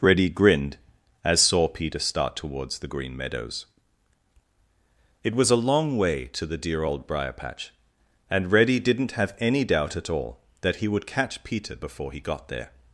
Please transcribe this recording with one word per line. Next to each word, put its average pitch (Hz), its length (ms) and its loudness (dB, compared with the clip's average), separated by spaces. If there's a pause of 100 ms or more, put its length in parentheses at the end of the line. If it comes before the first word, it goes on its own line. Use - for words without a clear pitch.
Reddy 95 280 6
grinned 80 480 4 (460)
as 85 180 2
saw 85 260 4
Peter 78 320 -6
start 69 360 -4
towards 67 440 -10
the 76 80 -12
Green 67 320 -8
Meadows. 62 480 -8 (1600)
It 113 140 -2
was 123 140 4
a 120 60 6
long 135 420 0
way 73 340 0
to - 140 -6
the 80 100 -6
dear 80 280 -2
Old 71 220 -4
Briar 69 280 -4
patch, - 400 -12 (560)
and 92 200 0
Reddy 117 300 6
didn't 123 320 0
have 101 280 -2
any 123 260 2
doubt 78 320 0
at - 100 -8
all 65 320 -4 (220)
that 90 140 0
he 107 120 -4
would 104 180 -2
catch - 380 -4
Peter - 320 -6
before 71 360 -10
he 71 80 -10
got 73 280 -8
there. 60 220 -8 (240)